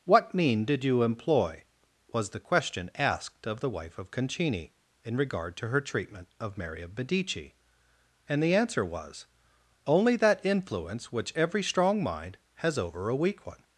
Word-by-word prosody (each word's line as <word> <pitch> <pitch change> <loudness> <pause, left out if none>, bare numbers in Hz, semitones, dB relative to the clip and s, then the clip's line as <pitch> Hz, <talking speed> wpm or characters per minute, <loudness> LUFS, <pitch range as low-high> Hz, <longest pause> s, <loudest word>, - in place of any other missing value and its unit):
"What 230 -1 +7
mean 135 - +3
did 140 0 +1
you 125 -3 +4
employ?" 115 0 +1 0.4
was - - -3
the - - -8
question 90 -1 0
asked - - -1
of 110 -1 -4
the 140 - -1
wife 85 -7 -9
of 95 -1 -11
Concini, 130 - -2 0.3
in 115 +2 -4
regard 90 -12 -2
to 115 - -5
her 140 +4 +3
treatment 100 -9 -6
of 110 -3 -8
Mary 85 -3 -8
of 85 +4 -14
Medici; 185 - -2 0.7
and 145 +1 +2
the 170 +3 +5
answer 230 - +3
was, 85 -2 -10 0.6
"Only 200 +12 +6
that 215 -4 +5
influence 185 - -2
which 110 -3 -4
every 165 +6 +2
strong 185 +2 +3
mind 80 +4 -5 0.2
has 165 -4 0
over 90 +4 -4
a 125 - +1
weak 185 +6 0
one." - - -14
130 Hz, 170 wpm, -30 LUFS, -, 0.7 s, What